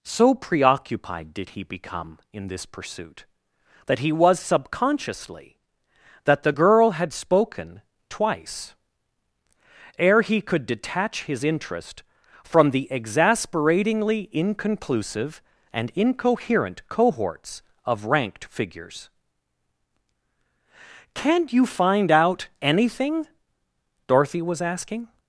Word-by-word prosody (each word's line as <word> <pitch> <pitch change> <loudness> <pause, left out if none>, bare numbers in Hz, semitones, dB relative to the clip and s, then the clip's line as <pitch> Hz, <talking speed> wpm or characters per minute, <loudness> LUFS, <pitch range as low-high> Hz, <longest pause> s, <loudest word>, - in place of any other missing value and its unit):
So 245 +3 +4
preoccupied 130 - 0
did 95 0 -9
he 100 - -11
become 85 -4 -11
in 100 -2 -11
this 95 -3 -9
pursuit - - -14 0.6
that 125 - 0
he 155 +3 0
was 175 +3 +5
subconsciously 260 - -3 0.7
that 145 0 +3
the 150 - +3
girl 210 +10 +6
had 175 -5 -4
spoken 105 - -2 0.3
twice, - - -5 1.2
ere 195 +6 +6
he 215 0 0
could 175 -3 -3
detach 180 - -4
his 140 -3 -6
interest 150 - -5 0.4
from 155 -3 +5
the 135 0 -2
exasperatingly 200 - +1
inconclusive 155 - -4 0.3
and 115 +1 -4
incoherent 240 +1 0
cohorts 235 +1 -1 0.2
of 115 -4 -3
ranked 130 - -1
figures. - - -10 2.1
"Can't 325 0 +1
you 255 +1 +5
find 190 -3 +1
out 170 +4 +4
anything?" 245 - 0 0.8
Dorothy 140 +6 +3
was 175 +1 -4
asking. 215 +7 -5
170 Hz, 100 wpm, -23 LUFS, 130-220 Hz, 2.1 s, girl